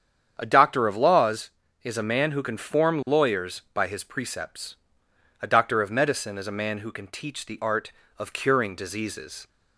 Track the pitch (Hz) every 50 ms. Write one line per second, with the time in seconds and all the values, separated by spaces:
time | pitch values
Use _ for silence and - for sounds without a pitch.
0 | _ _ _ _ _ _ _ - 117 110 147 135 147 - - 135 117 107 98 107
1 | 131 165 185 165 123 107 110 110 - - _ _ _ _ _ _ _ 120 110 117
2 | 107 107 117 131 147 156 143 143 135 - 113 104 - - - 147 160 165 165 151
3 | 127 127 143 156 147 123 104 92 90 90 - - _ _ _ 101 98 90 101 92
4 | - _ - 135 123 - - - 80 - _ - - - - _ _ _ _ _
5 | _ _ _ _ _ _ _ _ - 107 107 113 - - 123 110 104 98 110 123
6 | 151 147 135 - - 110 101 98 95 104 101 104 107 107 107 101 107 113 - -
7 | 101 98 - - - 151 139 - - - 110 - 110 110 107 110 - - _ _
8 | _ _ _ - 104 - - - - 135 135 131 117 101 92 90 98 87 95 107
9 | 110 104 - - 76 76 - - - _ _ _ _ _ _